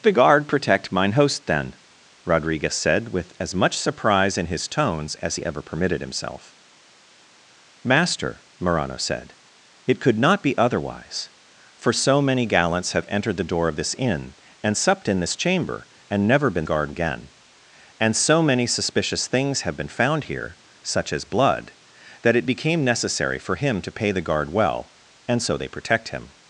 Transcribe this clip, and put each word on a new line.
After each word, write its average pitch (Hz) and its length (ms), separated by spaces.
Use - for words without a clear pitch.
"The 220 80
guard 147 360
protect 113 440
mine 95 200
host 143 340
then." 71 300
Rodriguez 80 480
said 104 360
with 92 300
as 92 140
much 113 240
surprise 101 580
in 90 120
his 80 200
tones 82 480
as - 220
he - 100
ever 76 160
permitted 82 400
himself. - 540
"Master," 131 600
Morano 78 360
said, 62 380
"it 127 120
could 120 160
not 147 240
be - 160
otherwise. 71 760
For - 160
so 139 300
many 131 240
gallants 87 460
have 85 160
entered 104 300
the 87 120
door 85 160
of 80 80
this 78 200
inn 76 420
and 107 140
supped - 320
in 95 100
this 87 160
chamber 143 540
and 101 200
never 139 220
been 85 160
guard 76 300
again, 71 400
and 110 160
so 160 280
many 123 240
suspicious - 600
things 135 340
have 78 160
been 73 100
found 139 380
here, 64 320
such - 320
as 71 100
blood, 92 480
that 117 140
it 120 100
became 156 380
necessary 92 540
for - 180
him 120 240
to 92 120
pay 104 200
the 92 100
guard 76 300
well, 80 400
and 120 160
so - 140
they 67 140
protect - 400
him." 64 240